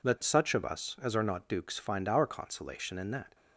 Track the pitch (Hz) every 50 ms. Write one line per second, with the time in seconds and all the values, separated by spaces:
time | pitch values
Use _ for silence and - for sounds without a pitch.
0 | - 127 120 - - - - 151 - - - 110 - - - - - - - -
1 | 131 123 107 110 107 104 92 90 - _ 107 90 - - - - - - 101 98
2 | 95 101 110 147 156 - - - - - - - 76 67 65 - - - 92 90
3 | 92 101 120 135 - - - _ _ _ _